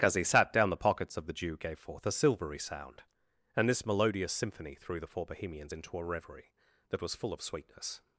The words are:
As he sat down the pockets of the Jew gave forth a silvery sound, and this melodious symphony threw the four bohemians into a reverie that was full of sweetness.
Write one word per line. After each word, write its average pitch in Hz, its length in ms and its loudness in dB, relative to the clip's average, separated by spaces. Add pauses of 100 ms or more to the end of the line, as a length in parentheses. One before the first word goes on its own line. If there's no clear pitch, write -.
As 95 140 4
he 90 80 2
sat 113 280 6
down 107 200 6
the 85 60 0
pockets - 380 2
of 80 120 -6
the 82 60 -6
Jew 80 240 -4
gave 78 200 -6
forth 78 300 -8
a 104 40 2
silvery 87 460 2
sound, 71 460 -10 (520)
and 113 140 4
this - 160 0
melodious 101 480 2
symphony 82 400 -6
threw 85 260 -6
the 80 60 -6
four 85 220 -8
bohemians 80 460 -8
into 80 260 -8
a 85 60 -4
reverie 82 480 -8 (360)
that - 140 -4
was - 120 -4
full 98 200 -4
of - 80 -10
sweetness. - 580 -10 (200)